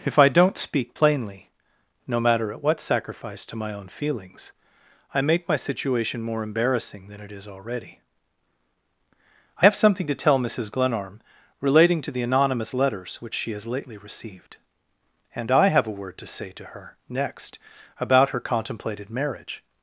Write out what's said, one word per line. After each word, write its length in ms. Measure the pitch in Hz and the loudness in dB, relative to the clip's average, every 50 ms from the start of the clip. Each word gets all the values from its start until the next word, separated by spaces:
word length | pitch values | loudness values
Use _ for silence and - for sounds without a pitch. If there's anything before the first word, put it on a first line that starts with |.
| - | -4
If 140 | 143 - | 2 6
I 120 | - 139 139 | 6 6 6
don't 280 | 123 170 180 190 190 | 8 6 6 6 4
speak 380 | - - - - 143 120 - | -2 -4 0 0 -2 -2 -2
plainly 580 | _ - 151 151 151 139 117 104 98 95 - _ _ _ _ _ _ _ _ _ _ _ _ | _ 4 4 4 4 2 -4 -8 -10 -14 -20 _ _ _ _ _ _ _ _ _ _ _ _
(no 140 | - 120 120 | -4 -2 2
matter 320 | 117 120 117 113 113 104 | 4 4 2 2 0 -4
at 100 | 110 147 | -6 -2
what 160 | 139 147 160 - | 0 -2 0 0
sacrifice 680 | - - 131 113 - - 101 - - 110 101 101 - | 0 0 0 0 0 -6 -14 -12 -12 -12 -10 -10 -12
to 100 | - - | -10 -8
my 160 | 113 110 107 | -6 -6 -6
own 160 | 104 101 98 95 | -8 -10 -12 -14
feelings), 640 | - - 143 151 139 107 92 92 - - - - _ _ _ _ _ _ _ _ _ _ _ _ | -10 -6 -4 -4 -4 -6 -8 -14 -16 -16 -18 -18 _ _ _ _ _ _ _ _ _ _ _ _
I 80 | - 143 | -2 0
make 280 | 135 147 165 175 - - | 2 2 2 0 0 -2
my 80 | 160 | -2
situation 680 | 135 - - 131 - - 139 127 120 113 - - 120 | -2 -2 -4 -4 -4 -2 0 0 0 0 -2 -4 -6
more 220 | 113 117 113 113 110 | -6 -4 -4 -4 -4
embarrassing 640 | 107 101 110 117 127 127 117 - - - 101 90 98 | -4 -2 0 0 2 2 0 -2 -4 -10 -12 -16 -16
than 120 | 104 101 | -16 -14
it 120 | 104 101 | -14 -12
is 160 | 104 98 95 104 | -12 -12 -12 -12
already. 500 | 98 95 98 113 123 120 101 - - _ _ _ _ _ _ _ _ _ _ _ _ _ _ _ _ _ _ _ _ _ _ _ _ _ _ _ _ _ _ _ _ - | -14 -12 -8 -8 -8 -8 -8 -12 -20 _ _ _ _ _ _ _ _ _ _ _ _ _ _ _ _ _ _ _ _ _ _ _ _ _ _ _ _ _ _ _ _ 4
I 60 | - | 4
have 120 | 208 208 | 4 6
something 300 | - - 214 190 - 170 | 6 4 4 4 2 -2
to 80 | 143 143 | -4 -2
tell 220 | - - 156 139 | 2 4 4 4
Missus 300 | 131 123 113 - - 113 | 4 2 -2 -2 -4 -6
Glenarm 540 | 104 - 131 127 127 120 104 98 95 101 113 _ _ _ _ _ _ _ _ | -4 0 0 0 2 0 -2 -4 -6 -12 -18 _ _ _ _ _ _ _ _
relating 400 | - 139 139 156 170 170 175 160 | 0 4 6 6 6 6 4 0
to 100 | 131 - | -2 -4
the 120 | 123 123 120 | -4 -2 0
anonymous 520 | 120 131 135 139 135 131 113 113 - - | 2 4 4 4 2 2 -2 -2 -2 0
letters 440 | 127 135 135 117 95 92 - - - | 0 0 0 0 -4 -10 -12 -14 -12
which 160 | 120 113 - | -10 -8 -8
she 160 | - - 117 | -6 -6 -4
has 160 | 104 104 101 | -6 -6 -6
lately 280 | 113 120 139 - 131 110 | -4 -6 -6 -6 -8 -16
received. 600 | 101 98 101 - - - 107 95 90 _ _ - _ _ _ _ _ _ _ _ _ _ _ _ _ _ _ _ | -14 -10 -10 -10 -8 -8 -10 -12 -14 _ _ -20 _ _ _ _ _ _ _ _ _ _ _ _ _ _ _ _
And 160 | 120 117 110 | -8 -2 2
I 160 | 127 139 180 | 4 6 6
have 180 | 196 156 151 127 | 6 6 4 2
a 140 | 113 104 98 | 2 -6 -6
word 180 | 98 92 87 | -8 -8 -10
to 80 | - - | -8 -8
say 240 | - - - 104 95 90 | -8 -6 -6 -8 -10 -12
to 100 | - 98 | -14 -16
her, 300 | - - 104 95 - - _ _ | -14 -14 -16 -16 -16 -20 _ _
next, 520 | _ 123 127 143 123 - - - - - - _ - - - - - _ - | _ -4 -4 -4 -4 -4 -8 -10 -10 -10 -14 _ -20 -20 -20 -20 -20 _ -8
about 300 | - 110 131 127 139 - | 2 4 6 6 6 4
her 100 | - 123 | 0 -6
contemplated 720 | - - 127 113 110 - 117 104 - 113 107 98 101 98 | -2 0 -2 -2 0 -4 -8 -6 -6 -8 -8 -8 -10 -10
marriage. 520 | 110 123 147 147 104 85 - - - - _ _ _ _ | -6 -6 -4 -4 -6 -8 -12 -14 -14 -14 _ _ _ _